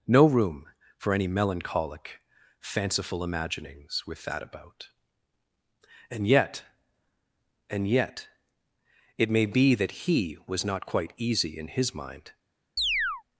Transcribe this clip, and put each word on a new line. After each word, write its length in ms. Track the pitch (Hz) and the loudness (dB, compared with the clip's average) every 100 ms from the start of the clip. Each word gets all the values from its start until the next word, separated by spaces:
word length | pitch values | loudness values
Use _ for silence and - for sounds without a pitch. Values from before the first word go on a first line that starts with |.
| - | 6
No 180 | 127 | 8
room 400 | 156 127 98 73 73 _ _ _ | 8 6 2 -2 -14 _ _ _
for 160 | 104 | 0
any 140 | 98 92 | 2 2
melancholic, 920 | 95 101 90 - 87 78 76 - - _ _ _ _ | 2 2 0 -2 -2 -2 -10 -14 -20 _ _ _ _
fanciful 640 | - - 98 - 92 87 | -6 -4 -2 -4 -4 -6
imaginings 800 | 87 85 80 - 71 69 71 - - | -4 -4 -4 -8 -10 -16 -10 -10 -10
with 180 | 80 | -10
that 160 | - 76 | -8 -8
about. 460 | - - - _ - _ _ _ _ _ _ _ _ _ _ - - | -10 -16 -20 _ -20 _ _ _ _ _ _ _ _ _ _ -20 -12
And 180 | 110 101 | -4 4
yet 360 | 135 98 - - _ _ _ _ _ _ _ _ _ _ | 4 4 -8 -18 _ _ _ _ _ _ _ _ _ _
and 180 | 101 101 | -4 2
yet 400 | 127 101 - - _ _ _ _ _ _ _ _ - | 2 0 -8 -18 _ _ _ _ _ _ _ _ -2
it 120 | 110 | 2
may 160 | 110 | 2
be 300 | 107 127 135 | 2 4 4
that 160 | 110 95 | 4 0
he 460 | - - 156 85 73 | -2 0 2 0 -6
was 200 | - 92 | -6 -4
not 200 | 101 95 | -2 -4
quite 280 | - 101 85 | -2 -2 -2
easy 420 | - 120 110 82 80 | -6 -2 -2 -2 -6
in 120 | 78 | -6
his 260 | - 127 | -4 -4
mind. 380 | 82 67 67 - _ _ _ _ - - 1077 1077 1077 _ | -4 -12 -14 -18 _ _ _ _ -4 -2 0 -4 -8 _